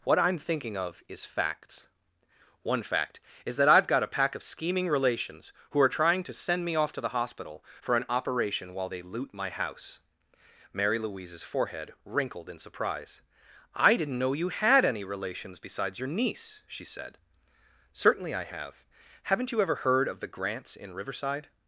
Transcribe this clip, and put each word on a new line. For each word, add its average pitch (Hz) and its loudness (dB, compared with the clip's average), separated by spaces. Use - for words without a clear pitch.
"What 151 4
I'm 180 2
thinking 135 -2
of 92 -4
is - -12
facts. - -4
One 120 2
fact - -2
is 123 -4
that 143 6
I've 175 8
got 135 4
a 107 -2
pack 139 0
of - -8
scheming 180 -2
relations 127 0
who 143 4
are 131 8
trying 170 2
to 127 -8
send 175 -2
me 170 -2
off 156 2
to 147 -4
the 117 -2
hospital 90 -4
for 120 2
an 123 2
operation 117 0
while 95 -2
they 90 -6
loot 110 -8
my 98 -6
house." - -6
Mary 104 0
Louise's 95 -6
forehead 90 -2
wrinkled 104 -4
in 85 -12
surprise. 87 -6
"I 190 6
didn't 147 -2
know 131 2
you 165 -2
had 226 4
any 113 0
relations 95 -6
besides 98 -4
your 127 -4
niece," 196 -4
she - -14
said. - -10
"Certainly 185 4
I 90 -4
have. 76 -10
Haven't 233 0
you 226 2
ever 165 2
heard 131 4
of 95 -6
the 98 -6
Grants 104 -4
in 98 -12
Riverside? 135 -6